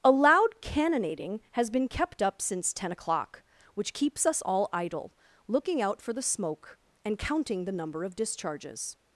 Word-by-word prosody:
A 260 - +9
loud 330 +12 +8
cannonading 220 - -1
has 235 -2 +1
been 260 +3 +1
kept 340 -4 -2
up 195 - 0
since 180 -4 +1
ten 185 -2 -5
o'clock, 170 -2 -3 0.3
which 205 +1 -3
keeps 290 +3 +1
us 320 -1 +3
all 190 +2 +1
idle, 175 -1 -4 0.3
looking 280 - +1
out 205 -1 0
for 235 - -5
the 265 +3 -5
smoke, 170 -11 -2 0.3
and 210 0 -2
counting 250 - -1
the 195 - -4
number 160 -2 -5
of 190 -1 -6
discharges. 215 -9 -5
215 Hz, 170 wpm, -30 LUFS, 180-280 Hz, 0.3 s, A